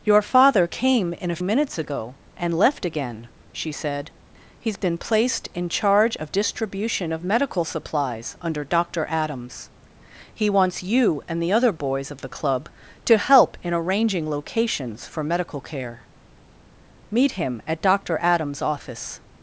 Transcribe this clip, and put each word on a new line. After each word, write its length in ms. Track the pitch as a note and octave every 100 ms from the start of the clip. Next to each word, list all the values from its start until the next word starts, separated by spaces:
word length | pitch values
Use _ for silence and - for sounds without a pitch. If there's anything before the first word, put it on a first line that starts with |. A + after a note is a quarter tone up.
"Your 200 | G#3 G#3
father 420 | G3 B3+ C4+ A3+
came 500 | F3 - C4 B3+ F3
in 160 | E3+ F3
a 140 | E3+
minutes 360 | F3+ A#3+ D4 -
ago, 380 | D3 C3+ A2+ B2+ - -
and 200 | E3+ E3
left 280 | A3+ - F3
again," 420 | D#3 B2+ A2 A#2 - -
she 220 | - D#3+
said. 380 | D3 D3+ C#3+ D3 - - - - -
"He's 200 | A3+ G3+
been 200 | F#3+ E3+
placed 520 | - A3 B3 - -
in 140 | - F3
charge 480 | - G#3 G3+ A3+ -
of 160 | D3+
distribution 800 | F#3+ A3 - G#3 F#3+ A3 - E3
of 100 | D#3+
medical 440 | F3+ A3+ C#4 F#3 E3
supplies 720 | D#3+ - D3+ C3+ A2+ A#2 -
under 240 | E3+ D3+
Doctor 420 | C#3 E3+ F3 E3+ -
Adams. 600 | D#3+ D#3 B2+ A#2+ - - - - - - - -
He 160 | - G#3
wants 340 | G3 F#3 -
you 380 | F3+ A#3+ A#3 D3+ -
and 140 | E3+
the 100 | E3+
other 220 | G#3+ A#3+
boys 360 | D#3+ C#3 C3+ C3+
of 120 | C3+
the 100 | C3+
club 380 | - D3 C3 - - - -
to 140 | - A3
help 400 | - C4+ F3+ -
in 120 | F3
arranging 560 | E3+ E3 G3+ A3 F#3+ D#3
locations 760 | D3 - A3+ A#3 - B2 G#2 -
for 160 | -
medical 380 | D3+ F3 E3+ C#3+
care. 480 | - C#3+ B2+ A#2 - - - - - - - - - - -
Meet 200 | A3+ C4+
him 300 | - C#3 A#2+ -
at 140 | D#3+
Doctor 360 | G3 G3 - E3+
Adams' 420 | F3 E3+ D3 C#3
office." 580 | C#3+ D3 - A#2 - - - -